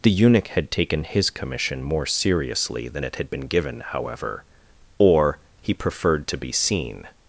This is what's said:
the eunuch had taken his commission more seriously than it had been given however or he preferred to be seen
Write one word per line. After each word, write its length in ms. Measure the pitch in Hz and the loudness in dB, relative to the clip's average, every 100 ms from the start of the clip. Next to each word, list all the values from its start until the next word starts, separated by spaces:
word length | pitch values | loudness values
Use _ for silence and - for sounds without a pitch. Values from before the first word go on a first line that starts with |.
the 80 | - | 4
eunuch 360 | 92 117 117 - | 6 6 6 4
had 220 | - 73 | -4 -2
taken 320 | - 82 78 | -4 -2 -2
his 260 | 76 101 - | 0 0 0
commission 540 | - 67 64 - 65 | -4 -10 -6 -6 -6
more 240 | 67 78 71 | -4 -4 -2
seriously 800 | - 98 87 65 57 - 58 60 | 0 2 2 0 -4 -4 -6 -8
than 180 | 71 | -8
it 120 | 69 - | -8 -8
had 140 | 92 | -8
been 160 | - 127 | -8 -2
given 380 | - 71 58 - | -2 -2 -10 -8
however 580 | - 60 58 53 50 _ _ _ _ - _ | -6 -6 -8 -10 -10 _ _ _ _ -20 _
or 400 | 101 80 73 - _ _ | 6 8 4 -2 _ _
he 140 | - | -6
preferred 520 | 98 90 - 85 78 - | -2 -4 0 0 2 -2
to 100 | 69 | -8
be 140 | 65 | -6
seen 540 | - - 98 60 50 50 _ | -4 -2 -2 -4 -12 -18 _